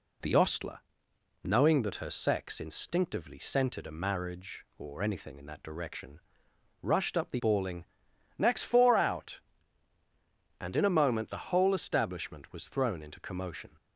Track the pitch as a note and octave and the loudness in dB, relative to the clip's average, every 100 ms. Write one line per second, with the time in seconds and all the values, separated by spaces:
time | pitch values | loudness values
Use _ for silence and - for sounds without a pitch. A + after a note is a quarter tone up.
0 | _ _ - C3+ F3+ - - - _ _ | _ _ 4 4 4 0 -6 -10 _ _
1 | _ _ _ _ - G#2+ D3+ D3+ G#2 - | _ _ _ _ 2 6 6 6 2 -4
2 | D#2 - - A2 - - D#2+ - - F3 | -4 -2 0 -2 -4 -6 -6 -6 -2 0
3 | F#3 F#2+ D2+ C#2 - C3+ C3 - D#2 D#2 | 0 -4 -6 -8 -2 0 0 -2 -8 -4
4 | F#2+ F#2 F2+ F2+ F#2 - - _ D2 D2 | -2 -2 -4 -6 -10 -14 -18 _ -10 -2
5 | G#2+ F#2 - C#2 C#2+ D2+ - D#2+ E2+ - | -2 -2 -8 -14 -12 -12 -10 -8 -8 -10
6 | C2 D2 _ _ _ _ _ _ C#3+ E3+ | -14 -18 _ _ _ _ _ _ 0 0
7 | - F3 - B2+ A2+ G#2 F#2+ F2 - _ | 0 -4 -2 0 2 2 0 -6 -10 _
8 | _ _ _ - G3+ - - A#3+ B3 A3 | _ _ _ 0 0 0 2 6 6 6
9 | D3 F2 - - _ _ _ _ _ _ | 2 -2 -8 -18 _ _ _ _ _ _
10 | _ _ _ _ _ _ F2+ A2+ G3 E3+ | _ _ _ _ _ _ -2 2 4 4
11 | C#3 A2+ G#2+ F#2+ - F3+ F#3+ G3 - C#3+ | 4 2 -2 -8 0 2 4 2 0 0
12 | G#2+ F2+ - D#2 - E2+ - C#3 B2+ E2+ | 0 -4 -8 -10 -12 -12 -6 0 0 -2
13 | D2+ - - F2+ F#2 - - _ _ | -8 -12 -6 -4 -4 -6 -14 _ _